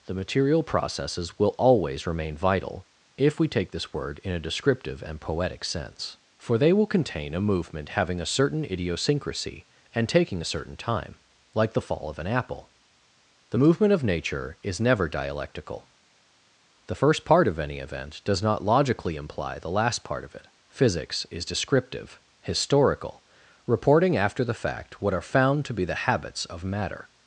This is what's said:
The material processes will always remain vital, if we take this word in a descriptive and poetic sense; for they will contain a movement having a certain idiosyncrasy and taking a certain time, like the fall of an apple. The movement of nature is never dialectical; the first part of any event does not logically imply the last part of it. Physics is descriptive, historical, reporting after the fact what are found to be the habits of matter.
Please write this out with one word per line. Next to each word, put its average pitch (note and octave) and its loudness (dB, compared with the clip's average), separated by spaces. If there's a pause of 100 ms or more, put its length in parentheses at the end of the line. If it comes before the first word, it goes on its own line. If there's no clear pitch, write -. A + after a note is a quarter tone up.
The G2+ -6
material C3+ 2
processes - -2
will G#2 4
always F2+ 4
remain D#2+ -2
vital, F#2 0 (320)
if C#3+ 2
we D#3+ 2
take G2+ -2
this - -8
word C#2+ -6
in G2 -4
a F2 -2
descriptive D#2 -2
and D#2 -10
poetic E2+ -4
sense; - -10 (220)
for A#2 0
they D3 6
will G#3 4
contain D#2 -2
a G2 0
movement E2 -2
having F2+ -2
a E2 -4
certain C#3+ 0
idiosyncrasy - -4 (260)
and A#2 0
taking E3+ 2
a E2 -6
certain D2 -8
time, - -6 (380)
like A2 2
the B2 2
fall - -6
of D2+ -12
an E2 -6
apple. - -4 (800)
The - -2
movement E3+ 6
of E3 2
nature D#2 -4
is G2 -4
never A2+ 4
dialectical; C#2+ -6 (1000)
the - -4
first D3 2
part D#3+ 6
of D#2+ 0
any C#2+ -4
event C2+ -10
does F#2+ 2
not G#2+ 0
logically A2+ 2
imply C#2+ -8
the D#2+ -8
last G#2 0
part C2 -8
of - -18
it. - -18 (220)
Physics F2+ 0
is E2+ -8
descriptive, - -2 (220)
historical, - 0 (460)
reporting D3 4
after G2+ 0
the A#2 -2
fact - -6
what G2 2
are F2 -2
found C#3 2
to C3 -6
be F#2 0
the E2+ -2
habits - -2
of F#2 -12
matter. G2 -4 (180)